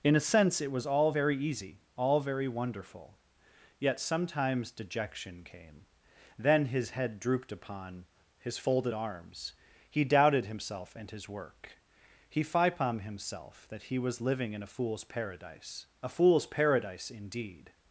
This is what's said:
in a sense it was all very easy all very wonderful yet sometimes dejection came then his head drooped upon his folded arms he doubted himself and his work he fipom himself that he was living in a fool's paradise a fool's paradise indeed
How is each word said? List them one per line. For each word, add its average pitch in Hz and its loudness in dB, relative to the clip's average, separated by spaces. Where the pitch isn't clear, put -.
in 151 8
a 151 6
sense 196 4
it 139 -2
was 127 -2
all 147 4
very 147 2
easy 131 -6
all 139 4
very 135 -2
wonderful 113 -6
yet 135 0
sometimes 135 -2
dejection 98 -8
came 82 -20
then 147 4
his 120 -2
head 117 -4
drooped 127 0
upon 92 -10
his - -8
folded 123 0
arms 92 -8
he 151 2
doubted 143 6
himself 101 -10
and 107 -12
his 104 -12
work - -12
he 151 0
fipom 151 2
himself 101 -10
that 107 -12
he 127 -4
was 123 -2
living 123 -2
in 104 -8
a 101 -8
fool's 110 -4
paradise 92 -10
a 127 -6
fool's 170 6
paradise 120 0
indeed 101 -10